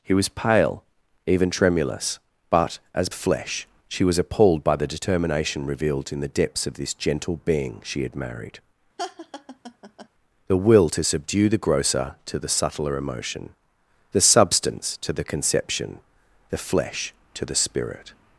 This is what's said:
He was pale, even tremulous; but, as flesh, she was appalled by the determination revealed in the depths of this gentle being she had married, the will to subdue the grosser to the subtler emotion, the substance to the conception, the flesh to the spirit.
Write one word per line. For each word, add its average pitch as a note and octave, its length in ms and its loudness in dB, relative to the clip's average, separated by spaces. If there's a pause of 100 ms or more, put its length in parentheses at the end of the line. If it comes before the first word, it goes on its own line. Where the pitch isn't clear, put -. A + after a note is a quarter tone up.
He - 100 0
was G2 160 2
pale, F#2+ 540 2 (420)
even F2+ 240 4
tremulous; E2 680 0 (300)
but, E2+ 300 2 (140)
as F2+ 180 -2
flesh, - 560 -4 (220)
she - 160 -2
was F2 140 4
appalled F2 440 4
by D2+ 140 2
the D2 100 -2
determination D#2 800 -2
revealed C#2+ 460 -2
in C#2+ 80 -6
the C#2+ 80 -4
depths - 380 -2
of B1+ 80 -6
this C#2+ 200 -8
gentle D#2 440 -4
being C2+ 440 -2
she - 200 -6
had B1 120 -6
married, A#1+ 460 -10 (1900)
the F#2+ 100 2
will G2 320 8
to E2 140 -2
subdue F#2 440 0
the G#2 120 2
grosser C#2 560 0 (100)
to - 140 -6
the C#2+ 100 -8
subtler D2 480 -2
emotion, B1+ 540 -8 (600)
the G2 100 2
substance - 760 4
to - 160 -6
the D2 100 -4
conception, - 760 -4 (500)
the F#2 80 -6
flesh - 560 -4 (220)
to - 100 -8
the C2+ 100 -8
spirit. - 580 -6 (260)